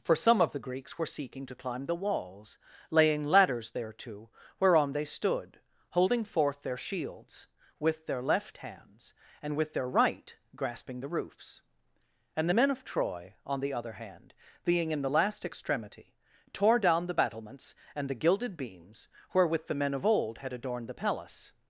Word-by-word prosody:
For 165 - +4
some 215 +6 +6
of 170 - +4
the 145 - -5
Greeks 130 0 -5
were 165 - -1
seeking 135 -2 -1
to 130 0 -10
climb 125 +1 -6
the 170 - -1
walls, 105 - -4 0.3
laying 155 -1 +5
ladders 145 - +5
thereto, 110 -1 -7 0.3
whereon 160 -7 +5
they 150 +1 -1
stood, 145 - +1 0.3
holding 185 +7 +3
forth 150 -9 0
their 125 - -3
shields 175 +7 -5 0.3
with 160 +1 0
their 125 -2 -2
left - - 0
hands, - - -8 0.3
and 150 0 -4
with 155 0 -1
their 125 - -1
right 125 - +2 0.2
grasping 125 0 -3
the 140 - -6
roofs. - - -5 0.7
And 160 +2 +1
the 180 +5 +3
men 275 +3 +6
of 260 -1 -5
Troy, 90 +4 -2
on 140 -1 -2
the 140 0 -2
other 120 -2 -5
hand, 100 -7 -14 0.3
being 170 -2 +2
in 150 -2 -1
the 135 - -1
last 185 +7 +3
extremity, 120 - -3 0.4
tore 225 +4 +5
down 175 -3 +4
the 180 - -3
battlements 115 +2 0 0.2
and 140 -2 -4
the 135 - -5
gilded 195 +5 +2
beams 105 - -9 0.3
wherewith 165 -4 +3
the - - -1
men 140 -1 0
of 135 - -3
old 160 - +2
had 130 -2 -6
adorned 125 -2 -5
the - - -7
palace. - - -2
145 Hz, 175 wpm, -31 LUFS, 125-170 Hz, 0.7 s, some